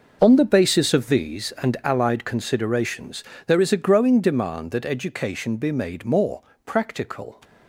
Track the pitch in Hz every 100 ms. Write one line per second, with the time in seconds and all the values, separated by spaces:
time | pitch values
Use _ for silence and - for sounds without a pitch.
0 | _ _ 208 262 240 196 185 - 143 147
1 | - 131 76 90 - - 131 117 - 131
2 | 120 117 - 120 - 113 110 120 117 -
3 | - - - - - 170 185 196 185 202
4 | 254 247 185 135 92 82 82 117 127 131
5 | 185 - 113 92 120 110 151 143 87 90
6 | 107 165 185 62 _ _ - 220 220 -
7 | - - - - _ _